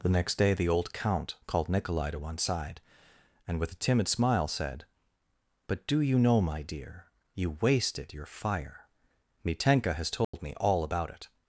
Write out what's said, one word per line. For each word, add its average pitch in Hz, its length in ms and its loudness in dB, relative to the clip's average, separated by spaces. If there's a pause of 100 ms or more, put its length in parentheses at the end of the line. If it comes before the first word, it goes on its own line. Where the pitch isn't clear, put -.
The 90 80 2
next 90 260 2
day, 101 200 4
the 87 140 0
old 85 240 0
count 92 420 -2 (100)
called 82 220 0
Nikolai 85 440 0
to 76 80 -6
one 80 180 -8
side, 82 420 -4 (680)
and 85 140 -2
with 82 140 -4
a - 80 -12
timid 120 260 2
smile, 120 400 2
said, 69 380 -6 (800)
But - 200 -4
do 147 120 2
you 135 180 4
know, 120 220 6
my 78 220 0
dear, 76 460 -12 (280)
you 85 240 -2
wasted 127 540 0
your 76 120 -10
fire! 82 600 -6 (560)
Mitenka 104 520 2
has 80 140 -6
told - 320 -4
me 76 160 -8
all 92 260 2
about 85 260 -2
it." - 200 -18 (180)